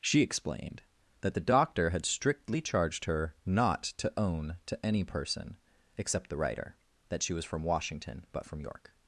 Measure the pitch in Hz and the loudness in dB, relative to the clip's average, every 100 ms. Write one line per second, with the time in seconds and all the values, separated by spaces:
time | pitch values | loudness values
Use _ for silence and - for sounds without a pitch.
0 | - 147 127 - - 65 - - - _ | 4 4 4 0 -4 -6 -8 -12 -20 _
1 | _ _ 98 95 80 127 156 - 82 87 | _ _ -2 0 6 6 6 4 2 2
2 | - - 135 143 - 156 - 98 82 - | -2 0 0 -2 -2 -2 0 2 2 0
3 | - 78 78 - - 95 117 78 - - | -2 0 -2 -4 0 4 4 2 -4 -4
4 | - - 101 80 78 87 - - 107 107 | -4 0 0 0 -4 -8 -8 -4 0 0
5 | 90 76 69 - - - _ _ _ - | 0 -4 -4 -6 -8 -14 _ _ _ -8
6 | - 95 - 73 71 57 - - _ _ | -2 -2 -2 -2 0 -2 -8 -12 _ _
7 | _ - - 82 - 80 80 82 - 78 | _ -4 -2 -2 -2 -4 0 0 -2 -8
8 | - 58 - 71 - 78 73 - - _ | -8 -12 -8 -10 -8 -10 -10 -12 -20 _